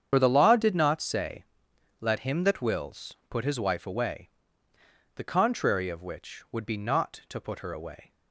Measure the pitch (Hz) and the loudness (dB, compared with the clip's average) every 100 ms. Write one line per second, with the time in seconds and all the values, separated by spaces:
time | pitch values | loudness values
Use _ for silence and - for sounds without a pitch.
0 | _ 135 127 131 185 240 220 180 151 156 | _ 4 6 6 6 6 4 2 2 0
1 | - 104 82 - _ _ _ _ _ _ | -4 -4 -4 -8 _ _ _ _ _ _
2 | 110 110 127 156 180 190 120 92 71 - | -2 -2 -2 0 0 2 0 0 -4 -12
3 | - - _ 120 120 131 98 87 - 98 | -18 -18 _ -4 -2 0 0 -2 -4 -4
4 | 113 78 90 _ _ _ _ _ _ _ | -4 -6 -14 _ _ _ _ _ _ _
5 | _ - - 175 226 240 131 98 92 85 | _ -12 -2 2 2 2 2 2 -2 -6
6 | 87 78 - - - 117 107 107 104 143 | -8 -10 -12 -18 -8 -8 -4 -4 0 -2
7 | - - _ 113 - 98 90 76 82 73 | -2 -10 _ -10 -8 -8 -8 -8 -10 -12
8 | - _ _ | -20 _ _